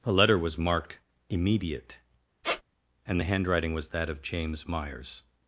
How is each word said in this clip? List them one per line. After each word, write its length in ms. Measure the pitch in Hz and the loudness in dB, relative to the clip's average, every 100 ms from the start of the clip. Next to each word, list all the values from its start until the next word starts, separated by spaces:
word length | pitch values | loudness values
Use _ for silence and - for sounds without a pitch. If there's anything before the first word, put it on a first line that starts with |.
The 100 | 120 | 2
letter 240 | 95 107 98 | 6 6 6
was 200 | 82 80 | 2 0
marked 420 | 85 85 - - _ _ _ | 2 2 0 -18 _ _ _
"immediate," 680 | 90 92 107 87 67 - - _ _ _ _ - - _ _ _ _ | 0 2 0 -2 -6 -10 -20 _ _ _ _ -6 -6 _ _ _ _
and 160 | - 92 | -4 -2
the 60 | |
handwriting 480 | 82 98 92 87 80 | 0 0 2 0 0
was 160 | 80 76 | -4 -4
that 200 | 82 80 | -6 -4
of 100 | 73 | -6
James 480 | - 87 80 78 - | -6 -6 -4 -6 -6
Myers. 540 | 82 73 65 - - _ _ | -6 -6 -12 -14 -14 _ _